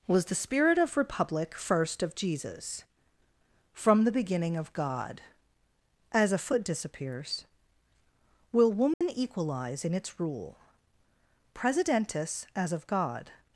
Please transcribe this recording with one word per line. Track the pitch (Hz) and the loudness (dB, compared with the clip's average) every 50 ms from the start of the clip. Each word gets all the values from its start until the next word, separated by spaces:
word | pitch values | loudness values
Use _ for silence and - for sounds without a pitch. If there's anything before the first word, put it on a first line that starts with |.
| _ | _
"Was | - 214 185 170 | 4 4 4 4
the | - 196 | 2 -4
spirit | - - - 262 277 302 330 339 | -4 -4 -2 2 4 4 4 6
of | 349 339 - - | 4 2 2 2
republic | 285 269 - - - 175 - 160 156 160 - - | -2 -2 -2 0 -2 -2 0 0 -4 -4 -4 -8
first | - - - 190 165 160 160 - - | -14 0 2 2 2 2 0 -2 -4
of | 180 165 - | -4 -4 -4
Jesus?" | - 202 185 156 135 - 110 82 - - - - - - _ _ _ _ _ _ _ _ _ _ _ _ _ _ _ _ _ | -4 -4 -4 -4 -4 -6 -10 -12 -10 -12 -12 -12 -12 -14 _ _ _ _ _ _ _ _ _ _ _ _ _ _ _ _ _
"From | _ - - 220 214 214 220 | _ 0 4 6 6 6 6
the | 233 | 2
beginning | 214 262 226 175 185 175 165 165 170 | 2 0 -2 0 -2 -2 0 -2 -2
of | 165 156 - _ | -4 -4 -6 _
God." | - 147 139 131 123 110 - - - - - _ _ _ _ _ _ _ _ _ _ _ _ _ _ _ _ | -4 -4 -2 -2 -4 -6 -8 -10 -14 -18 -20 _ _ _ _ _ _ _ _ _ _ _ _ _ _ _ _
As | - 226 214 196 | 2 2 4 4
a | 196 180 | 2 -2
foot | - - 277 233 202 | 0 0 0 0 0
disappears. | - 160 - - 147 - - 139 131 127 123 143 - - - - _ _ _ _ _ _ _ _ _ _ _ _ _ _ _ _ _ _ _ _ _ | -2 -4 -4 -6 -10 -10 -8 -8 -8 -8 -8 -8 -8 -8 -8 -10 _ _ _ _ _ _ _ _ _ _ _ _ _ _ _ _ _ _ _ _ _
"Will | - 233 233 226 202 | 4 6 6 6 6
woman | 208 254 285 320 _ 349 349 | 4 2 2 2 _ -2 -2
equalize | - 240 254 247 - 196 165 151 139 127 127 123 131 139 - | 0 -2 -4 -4 -2 -4 -2 -2 -2 -4 -4 -4 -6 -4 -2
in | 165 170 | -2 -2
its | 190 - - - - | -2 -4 -6 -6 -4
rule, | 175 160 143 113 90 73 - _ - _ _ _ _ _ _ _ _ _ _ _ _ _ _ _ _ _ _ | -4 -4 -4 -6 -8 -10 -14 _ -20 _ _ _ _ _ _ _ _ _ _ _ _ _ _ _ _ _ _
Presidentess | - - 247 269 330 370 339 277 220 214 - - 151 156 - - - - - _ | -2 -2 0 2 2 2 2 2 2 0 0 -4 -4 -4 -4 -6 -10 -12 -8 _
as | 196 185 156 170 | -4 -2 -2 -2
of | 160 - | -4 -4
God?" | - 202 196 175 131 120 113 - - - - _ _ _ | -2 0 0 0 -2 -4 -8 -12 -16 -20 -20 _ _ _